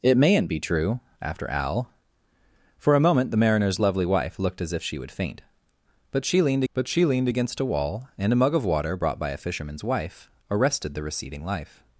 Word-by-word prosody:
It 130 0 +6
mayn't 190 +9 +6
be - - -2
true, 95 +8 0 0.2
after - - -6
alL" 75 - -2 0.9
For 145 - +4
a - - +6
moment 140 -5 +4
the 110 - 0
mariner's 110 -4 +3
lovely 95 -3 +2
wife 95 +1 0
looked 95 -1 -2
as 90 -1 -4
if 85 - -3
she - - -4
would - - -10
faint; - - -6 0.7
but 135 0 -2
she 185 - +4
leaned 135 -4 +2
but 130 -1 -2
she 175 +1 +4
leaned 130 -4 +2
against 125 +1 -1
a 135 - +1
wall, 100 - -3
and 100 +4 +1
a - - +4
mug 130 +5 +4
of 160 -7 +2
water 80 0 0
brought 80 -6 -2
by - - -3
a - - -6
fisherman's 75 0 -7
wife - - -4 0.2
arrested 105 - +1
the 75 - -6
receding 75 0 -7
life. 85 -9 -7
110 Hz, 210 wpm, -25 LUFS, 85-130 Hz, 0.9 s, It